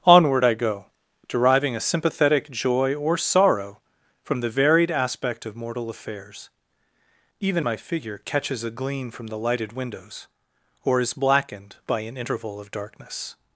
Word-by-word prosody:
Onward 155 -8 +9
I 120 -2 +6
go, 110 -4 -3 0.4
deriving 130 +1 +3
a - - -4
sympathetic 150 -2 +2
joy 130 +2 +1
or 155 +4 0
sorrow 105 - +3 0.4
from 125 - -2
the 120 - -1
varied 155 +8 +5
aspect 125 -5 -2
of 110 -1 -9
mortal 115 0 -6
affairs, 105 -2 -12 0.9
even 195 -4 0
my 115 -2 -1
figure 110 -8 -7
catches 140 -5 -2
a 115 - -4
gleam 130 +1 -5
from 115 0 -12
the 110 0 -7
lighted 115 -1 -2
windows, 125 -2 -9 0.6
or 125 -1 +3
is 125 - 0
blackened 135 -8 0
by 110 - 0
an 115 +4 -10
interval 110 -4 -5
of 100 0 -14
darkness. 105 0 -8
125 Hz, 150 wpm, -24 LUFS, 110-140 Hz, 0.9 s, Onward